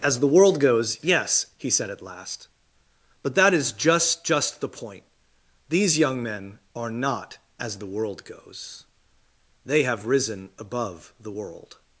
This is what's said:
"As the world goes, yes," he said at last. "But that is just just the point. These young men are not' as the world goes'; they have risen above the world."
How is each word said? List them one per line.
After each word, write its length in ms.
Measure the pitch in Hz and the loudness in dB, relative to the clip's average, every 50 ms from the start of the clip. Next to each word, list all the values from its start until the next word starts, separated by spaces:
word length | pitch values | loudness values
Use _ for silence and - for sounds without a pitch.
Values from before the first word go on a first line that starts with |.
| - | 2
"As 160 | 143 131 120 | 0 2 2
the 80 | 139 | 2
world 320 | 139 143 180 196 196 180 151 | 6 8 8 8 8 6 4
goes, 380 | 139 135 120 113 117 - - - - | 4 4 4 4 2 -2 -6 -4 0
yes," 420 | 165 180 143 104 - - - - _ _ _ | 0 0 0 0 0 -2 -2 -2 _ _ _
he 100 | - 127 | -4 -2
said 220 | - - 117 98 | -2 -2 -2 -4
at 100 | 98 - | -8 -12
last. 460 | 95 95 90 90 95 - - - - _ _ _ _ _ _ _ _ _ _ _ _ _ _ _ | -14 -16 -16 -14 -14 -14 -14 -16 -16 _ _ _ _ _ _ _ _ _ _ _ _ _ _ _
"But 140 | - 143 127 | -8 -2 2
that 180 | 190 190 196 190 | 4 4 6 4
is 180 | 156 135 113 | 4 0 -2
just 520 | - - - 160 165 170 165 - - - _ | -4 2 4 4 4 4 2 0 -2 -4 _
just 360 | - 160 147 139 - - - | -2 0 0 0 -4 -4 -6
the 100 | - 127 | -8 -8
point. 340 | - - 127 104 98 92 _ _ _ _ _ _ _ _ _ _ _ _ _ - | -8 -12 -14 -14 -14 -18 _ _ _ _ _ _ _ _ _ _ _ _ _ -2
These 300 | 151 185 208 185 151 151 | 0 2 2 2 4 2
young 260 | 156 135 131 127 | 2 2 0 -4
men 380 | 117 113 107 101 95 98 104 - _ _ | -6 -6 -8 -8 -10 -14 -16 -20 _ _
are 180 | _ 120 117 117 | _ -8 -8 -6
not' 480 | 113 120 131 139 123 101 90 - - - _ _ _ - | -6 -2 -2 -2 -2 -4 -8 -12 -18 -20 _ _ _ -10
as 200 | 123 113 101 98 | -10 -10 -8 -10
the 140 | 104 95 | -10 -8
world 300 | 98 107 110 104 95 - | -4 -4 -4 -4 -6 -10
goes'; 600 | - - - - - - - - - - - - - _ _ _ _ _ _ _ _ _ _ _ _ _ _ _ _ | -14 -18 -18 -18 -20 -20 -18 -18 -16 -16 -18 -20 -20 _ _ _ _ _ _ _ _ _ _ _ _ _ _ _ _
they 180 | 123 143 156 | 2 2 2
have 240 | 135 127 120 107 107 | 4 2 0 -2 0
risen 440 | 110 135 135 117 110 107 95 95 92 _ | 0 2 2 2 -2 -6 -8 -12 -16 _
above 560 | - 113 95 123 120 117 101 90 82 - - _ _ | -18 -14 -8 -6 -4 -4 -6 -8 -14 -20 -20 _ _
the 140 | 107 107 | -14 -10
world." 480 | 98 104 104 90 82 85 87 _ - _ _ _ _ _ | -10 -10 -10 -10 -12 -16 -20 _ -20 _ _ _ _ _